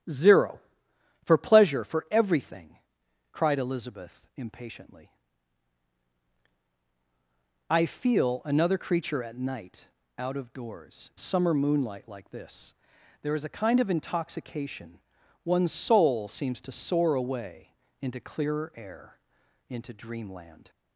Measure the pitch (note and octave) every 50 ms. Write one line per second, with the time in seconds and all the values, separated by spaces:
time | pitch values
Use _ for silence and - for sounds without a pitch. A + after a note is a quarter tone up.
0 | _ - D3 B2+ D#3 G3+ G3+ D#3+ A#2 F#2+ - - _ _ _ _ _ _ _ _
1 | _ _ _ _ _ - E3 D3+ - - A3+ G#3+ G#3 D#3 C#3+ B2 G#2 - - D#3+
2 | - _ G#3 A3+ A3 G3 F3+ C#3 - - - G2 E2 D#2 E2 _ _ _ _ _
3 | _ _ _ _ _ _ _ - E3+ D3+ D3 C#3 B2+ B2 C3+ B2 G#2+ B2 G2+ G2+
4 | F2+ - - - _ _ _ - B2+ A2 - - B2 A2+ - - F2+ - F#2 E2
5 | D#2 - _ _ _ _ _ _ _ _ _ _ _ _ _ _ _ _ _ _
6 | _ _ _ _ _ _ _ _ _ _ _ _ _ _ _ _ _ _ _ _
7 | _ _ _ _ _ _ _ _ _ _ _ _ _ _ D#3+ E3+ E3+ - - -
8 | - B3 A#3+ F#3+ C3+ B2 B2 B2+ - D3+ C#3+ D3+ E3 F3 F#3+ F#3 - - F3+ E3
9 | - - D3+ C3 A#2 A#2 A#2 B2 B2+ C3 C3+ A#2 F#2 E2+ - - - _ _ _
10 | _ _ _ - B2+ C3 C3+ C#3 B2+ A#2 _ C3+ A#2+ A#2 G#2 E2+ D#2 D2 - -
11 | - - _ - - - - F3+ F3+ F3 D#3+ C#3+ C#3 D3 D3 D3 C3+ A2+ G2+ G2+
12 | - - G#2 G2 F#2+ _ - A#2 F2 - - - - - _ _ _ _ _ _
13 | - - _ _ - D3 D3+ D3+ C#3 D3 - - G#3+ A3+ A#3+ B3 B3 G3 F3+ D#3+
14 | - - - E3+ D#3+ - - E3 - - - D#3 C#3+ C#3 - - F2 E2 F2 -
15 | _ _ _ _ _ _ _ _ _ E3+ F3 F3+ F3+ E3 - - - - A#3 G#3
16 | E3+ C#3+ B2 A2+ G#2 G#2 - - - B2+ B2 - - - - - - - F3+ E3+
17 | F3 E3 D3 C3 B2 B2 C3 B2 A2 F#2 E2 D#2+ - _ _ _ _ _ _ _
18 | - C3 A#2+ B2 _ - - - D3 D3 D3+ D3+ D#3 E3 _ A#2 G#2+ G2 F2 D2+
19 | D2 - - _ _ _ _ _ _ _ _ _ _ _ C3 A#2 A2+ - A2+ G#2
20 | A2+ A2+ A#2 A#2 A2 G2 F#2+ F2+ E2+ E2 D#2+ D#2 - - _ _ _ _ _